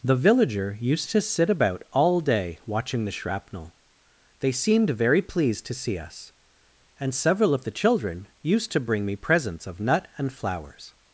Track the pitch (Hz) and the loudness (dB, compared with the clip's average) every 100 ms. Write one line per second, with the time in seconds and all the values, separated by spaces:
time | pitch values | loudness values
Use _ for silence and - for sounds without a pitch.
0 | 123 131 160 254 185 101 98 104 120 160 | 2 4 4 4 2 0 -4 -2 -2 -2
1 | - 214 - - 170 180 110 90 - 131 | 0 -2 0 0 0 2 0 0 -2 2
2 | 165 180 143 113 87 80 - 107 113 123 | 4 2 2 0 0 -8 -4 -4 -2 -4
3 | 104 - - 98 - 95 80 _ _ _ | -4 -4 -6 -6 -6 -12 -12 _ _ _
4 | _ _ _ _ 135 127 - 220 214 113 | _ _ _ _ -4 0 2 2 2 2
5 | 117 160 185 180 139 107 - 120 - 90 | 4 4 2 0 0 0 -6 -8 -6 -6
6 | 78 - - _ _ _ _ _ _ _ | -8 -16 -20 _ _ _ _ _ _ _
7 | 135 127 156 190 214 139 113 - 214 233 | -6 0 0 4 2 2 -2 0 2 2
8 | 104 85 98 _ 147 220 - 156 117 107 | 0 -6 -12 _ 0 0 0 -4 0 0
9 | 101 101 - 165 123 85 - 87 110 127 | 0 -4 0 0 0 -8 -10 -6 0 0
10 | - - 139 - 101 90 73 - - _ | -2 -6 -6 -4 -4 -4 -10 -18 -20 _
11 | _ | _